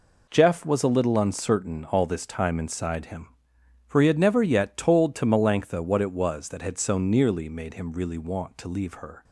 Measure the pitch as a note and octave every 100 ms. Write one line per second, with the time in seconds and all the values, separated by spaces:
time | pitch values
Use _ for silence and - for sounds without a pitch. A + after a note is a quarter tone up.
0 | _ _ _ - E3 E3+ D#3+ C#3+ C3+ B2
1 | A#2+ A2+ G2+ - - G#2 F#2 D#2+ D#2 F#2+
2 | E2+ E2+ - - F2+ E2 D#2 - E2+ E2
3 | - E2 E2 _ _ _ _ _ _ C#3+
4 | D3+ D#3 G3 A#3+ G3+ A2 G2 - - E3+
5 | D#3+ - A#2+ A2 G#2+ G2+ - G2 E2+ G2+
6 | G2+ F2+ F2+ D2+ - F2+ F#2 F2 - F#2+
7 | F#2+ A2+ C3 F2 D#2 D#2+ D#2+ G2 F2 E2
8 | F2+ E2 D#2+ F#2+ F2 - F2+ F#2 F2+ -
9 | D2+ - _